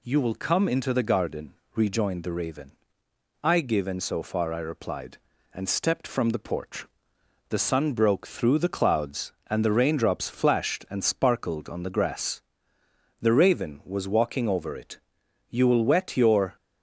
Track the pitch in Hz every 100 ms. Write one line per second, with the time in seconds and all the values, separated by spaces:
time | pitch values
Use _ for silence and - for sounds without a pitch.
0 | 120 143 120 110 - 175 196 127 127 123
1 | 110 98 85 76 76 _ _ - 107 107
2 | 101 90 87 85 82 76 69 _ _ _
3 | _ _ _ _ 156 175 135 107 92 92
4 | - 87 78 92 82 82 82 82 - 71
5 | 65 - _ _ _ - 95 - - 165
6 | - - 117 110 - 80 - - - _
7 | _ _ _ _ _ 107 - 131 151 113
8 | 107 98 - - 120 147 175 - 107 80
9 | 73 73 - _ _ 110 110 107 131 156
10 | 113 92 - - 151 110 - - - 101
11 | - - 135 120 90 78 73 87 90 98
12 | 87 67 - - _ _ _ _ _ _
13 | _ _ 113 120 190 135 85 71 - 98
14 | 95 107 117 135 117 110 80 67 - -
15 | _ _ _ _ _ 120 127 120 113 170
16 | - - 113 107 92 - _ _